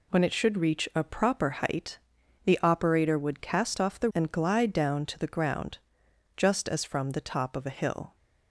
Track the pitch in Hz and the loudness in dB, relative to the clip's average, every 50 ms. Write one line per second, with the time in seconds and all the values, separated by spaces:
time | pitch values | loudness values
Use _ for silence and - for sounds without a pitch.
0 | _ _ - 180 180 175 - - - 220 208 190 165 160 156 - - - _ 160 | _ _ 4 4 4 4 2 2 2 2 2 2 0 0 0 -2 -4 -4 _ -4
1 | 156 - - - 214 240 262 - 160 139 139 - - - - 165 _ - - - | -4 -4 -2 0 0 0 2 0 -2 -2 -2 -2 -4 -4 -4 -4 _ -10 -18 -18
2 | _ _ _ _ _ _ _ _ _ 190 180 - - 170 170 - - 165 160 160 | _ _ _ _ _ _ _ _ _ 2 4 4 4 2 2 4 2 2 4 4
3 | 160 151 156 147 143 147 143 - - - - 175 226 - - - 190 196 - - | 4 2 2 0 0 -4 -6 -6 -6 -2 0 0 0 -2 -2 -2 -2 -2 0 -2
4 | - 233 - 175 160 156 - 170 160 175 202 226 240 220 - 170 151 143 143 147 | -2 0 2 0 -2 0 0 -2 0 2 2 2 0 2 2 0 0 2 0 -2
5 | 151 - - - 170 - - 160 160 143 - - - - - - _ _ _ _ | -4 -6 -6 -6 -8 -4 -2 -2 -2 0 -2 -4 -6 -8 -12 -16 _ _ _ _
6 | _ _ _ _ _ _ _ - - 190 196 - - - - 156 - - - 143 | _ _ _ _ _ _ _ 2 2 2 2 2 -4 -4 -4 -4 -4 -4 -4 -4
7 | 135 135 135 151 - - - 143 127 131 - 135 131 139 131 - - 135 - - | -2 -2 -4 -4 -6 -4 -4 -2 -4 -2 -6 -8 -8 -8 -6 -4 -4 -4 -2 -4
8 | 143 - _ _ _ _ _ _ _ _ | -10 -14 _ _ _ _ _ _ _ _